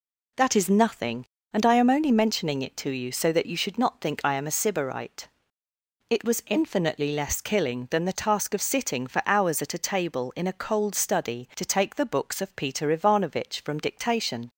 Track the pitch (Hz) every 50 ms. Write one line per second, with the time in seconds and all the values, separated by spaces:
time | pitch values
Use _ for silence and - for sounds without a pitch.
0 | _ _ _ _ _ _ _ - 262 254 - 220 180 - 196 208 226 214 - -
1 | 117 120 117 123 127 _ _ _ _ _ - 214 220 233 240 240 247 247 262 294
2 | 311 294 233 214 220 220 - - - 156 143 135 131 - _ - - 147 131 131
3 | 123 127 123 - - 165 160 165 - - 170 165 - 208 175 - 175 - - _
4 | - 160 147 - - 143 139 139 143 151 - - - 214 180 170 139 131 123 120
5 | 120 - _ - - _ _ _ _ _ _ _ _ _ _ _ _ _ _ _
6 | _ _ 233 - - 226 233 - _ - 202 311 320 - - 202 170 156 - -
7 | 147 143 147 147 143 - - - _ - 214 208 165 127 120 123 123 - - 165
8 | 170 190 185 - - 214 208 196 - - - 196 - - - 269 - - 147 123
9 | 127 127 - - - - 196 208 196 175 147 - 147 - - 170 - - 208 190
10 | 180 165 - 131 123 127 - 156 175 185 185 _ - - 220 214 208 208 190 -
11 | - - 208 175 - - 120 120 123 _ - - 180 - - 190 202 - - -
12 | 285 226 - 139 - _ - - 190 - _ - 151 135 131 - 156 147 160 160
13 | - 208 208 208 185 147 - 120 - _ - - _ - 147 156 - - _ _
14 | - 240 233 226 - - 131 117 120 120 _